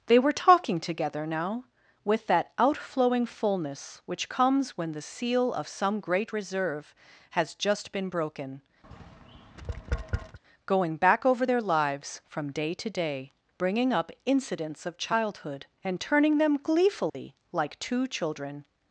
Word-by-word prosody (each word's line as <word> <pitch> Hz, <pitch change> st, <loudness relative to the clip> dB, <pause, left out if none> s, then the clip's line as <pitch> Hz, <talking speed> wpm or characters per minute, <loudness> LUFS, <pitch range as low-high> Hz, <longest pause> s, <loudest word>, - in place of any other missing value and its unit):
They 235 Hz, +1 st, +9 dB
were 290 Hz, +4 st, +4 dB
talking 340 Hz, -, +6 dB
together 155 Hz, -2 st, -4 dB
now 180 Hz, +10 st, -3 dB, 0.4 s
with 220 Hz, +1 st, +1 dB
that 175 Hz, -6 st, +2 dB
outflowing 245 Hz, -1 st, +2 dB
fullness 185 Hz, -, -4 dB
which 180 Hz, 0 st, -4 dB
comes 265 Hz, +1 st, +3 dB
when 165 Hz, -3 st, -5 dB
the 150 Hz, -, -9 dB
seal 245 Hz, +8 st, -1 dB
of 150 Hz, -, -5 dB
some 200 Hz, +4 st, -1 dB
great 190 Hz, +4 st, -1 dB
reserve 190 Hz, -8 st, -4 dB, 0.4 s
has 170 Hz, -3 st, 0 dB
just 205 Hz, +1 st, -1 dB
been 195 Hz, -1 st, -3 dB
broken, 150 Hz, -6 st, -5 dB, 2.0 s
going 185 Hz, -5 st, +1 dB
back 185 Hz, -, +5 dB
over 255 Hz, 0 st, +4 dB
their 250 Hz, -1 st, +3 dB
lives 150 Hz, -7 st, 0 dB
from 145 Hz, -3 st, -7 dB
day 155 Hz, +2 st, -2 dB
to 225 Hz, -, -6 dB
day, 145 Hz, -8 st, -4 dB, 0.2 s
bringing 220 Hz, +8 st, +1 dB
up 165 Hz, -8 st, 0 dB
incidents 185 Hz, -, -1 dB
of 175 Hz, -1 st, -7 dB
childhood, 185 Hz, -10 st, -2 dB, 0.2 s
and 185 Hz, -2 st, -3 dB
turning 295 Hz, -, +4 dB
them 300 Hz, -2 st, +4 dB
gleefully 320 Hz, -, +1 dB, 0.2 s
like 155 Hz, -4 st, -3 dB
two 250 Hz, +1 st, -1 dB
children. 145 Hz, -, -5 dB
190 Hz, 135 wpm, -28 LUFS, 155-245 Hz, 2.0 s, They